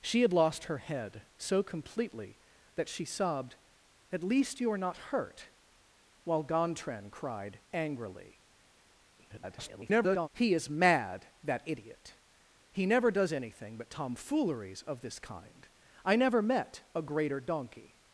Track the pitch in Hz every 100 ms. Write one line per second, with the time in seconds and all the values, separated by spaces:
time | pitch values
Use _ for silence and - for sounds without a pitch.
0 | - 233 233 175 160 - - 151 - 143
1 | 104 107 - - - 190 190 165 - -
2 | 226 113 104 - - - _ - 160 -
3 | 165 - 185 143 127 - _ _ _ _
4 | _ 180 180 262 262 - 240 202 185 -
5 | - 269 127 - - _ _ _ _ _
6 | _ _ - 160 147 165 170 165 - 110
7 | 101 - 143 107 101 101 _ 170 156 135
8 | 107 92 92 - _ _ _ _ _ _
9 | _ _ - 101 98 - - - - 214
10 | 214 190 160 - 240 165 - 151 180 156
11 | 101 95 - _ 143 123 - 143 110 -
12 | - - _ _ _ _ _ - 185 247
13 | 240 196 185 147 117 - 104 113 117 -
14 | 131 120 - 302 226 127 98 95 - 127
15 | 117 - - 90 87 - - _ _ -
16 | 185 220 262 226 214 247 - - - 170
17 | 147 151 151 139 127 160 123 120 110 _
18 | _